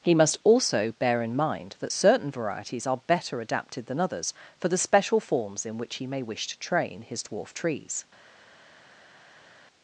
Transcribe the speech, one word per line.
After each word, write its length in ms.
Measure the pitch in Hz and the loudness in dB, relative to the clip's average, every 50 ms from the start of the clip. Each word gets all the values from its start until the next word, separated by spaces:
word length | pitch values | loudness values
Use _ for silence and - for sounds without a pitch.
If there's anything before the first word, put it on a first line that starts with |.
He 140 | - 180 175 | 6 6 6
must 240 | 160 160 151 - - _ | 6 6 4 4 4 _
also 500 | 208 226 254 - - - 110 104 113 107 | 6 6 6 4 2 0 0 0 0 -2
bear 240 | _ 135 123 120 120 | _ 0 2 2 2
in 140 | 117 113 117 | 0 -2 -2
mind 400 | 135 156 147 107 82 87 98 - _ | -2 -2 -2 -2 -6 -8 -14 -12 _
that 140 | - - | -8 -8
certain 400 | - - - 190 254 - 117 143 | -4 4 6 6 6 4 0 -6
varieties 560 | 135 127 113 104 92 - 117 - 131 120 - | -6 -4 -4 -4 -4 -6 -8 -8 -8 -6 -2
are 140 | 135 131 120 _ | -2 -4 -4 _
better 340 | - 170 180 - - 147 120 | 0 0 0 0 -6 -6 -6
adapted 460 | 113 - 139 120 - - - 131 117 | -4 -4 -4 -4 -4 -6 -12 -12 -8
than 120 | - 127 151 | -6 -2 -2
others 340 | 180 180 110 87 80 - - - - - - _ | -2 -2 -2 -6 -6 -8 -10 -10 -20 -20 -12 _
for 100 | - 170 | -2 0
the 80 | 175 | 0
special 420 | 175 - - - 202 190 - 226 220 | 0 2 4 4 4 4 4 0 0
forms 460 | - - 160 131 110 98 98 104 - | 2 2 -2 -2 -2 -4 -8 -8 -8
in 120 | 113 110 | -8 -6
which 200 | 113 117 - - | -6 -8 -8 -8
he 100 | - 131 | -8 -8
may 160 | 127 139 135 127 | -6 -6 -6 -6
wish 240 | 110 104 - - | -6 -6 -8 -8
to 120 | - - _ | -10 -10 _
train 440 | - - 180 170 135 - 92 92 113 | -4 0 0 0 0 -2 -8 -14 -12
his 180 | - 123 110 - | -10 -10 -10 -8
dwarf 280 | - 113 101 90 - - | -8 -8 -10 -10 -10 -10
trees. 520 | - - 170 147 - - - - - - _ - - - - - - - - - - - - - - - - - - - - - - - - - - - - - - - - _ _ | -4 -4 -4 -4 -4 -8 -10 -10 -10 -10 _ -20 -20 -20 -20 -20 -20 -20 -20 -20 -20 -20 -20 -20 -20 -20 -20 -20 -20 -20 -20 -20 -20 -20 -20 -20 -20 -20 -20 -20 -20 -20 -20 _ _